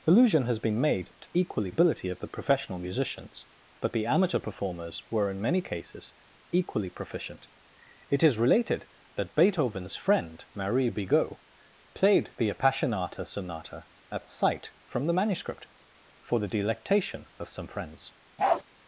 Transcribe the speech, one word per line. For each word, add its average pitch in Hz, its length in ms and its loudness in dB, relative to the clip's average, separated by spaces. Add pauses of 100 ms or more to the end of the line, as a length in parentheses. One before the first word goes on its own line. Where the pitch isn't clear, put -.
Allusion 180 400 6
has 120 100 0
been 110 240 0
made 117 380 0
to - 140 -18
equally 131 380 0
ability 113 400 2
of 90 100 -4
the - 80 -6
professional - 520 -2
musicians, 92 680 -6 (340)
but - 140 -2
the 107 120 0
amateur 143 340 2
performers 87 720 -6
were 104 220 0
in 95 100 -6
many 151 200 0
cases - 520 -8 (380)
equally 117 380 0
proficient. - 580 -10 (600)
It 143 160 4
is 120 140 4
related 127 480 2 (280)
that 98 220 -2
Beethoven's 127 580 2
friend, 92 480 0 (100)
Marie 113 360 0
Bigot, 104 480 0 (560)
played 190 440 2
the 110 120 2
Appassionata 101 760 0
Sonata 85 600 -8 (260)
at - 160 -6
sight - 460 -2 (120)
from 135 220 -4
the 170 60 0
manuscript 190 560 -2 (500)
for 117 220 0
the 104 80 -2
delectation 107 800 0 (120)
of 87 100 -8
some 85 200 -8
friends. 80 420 -8 (760)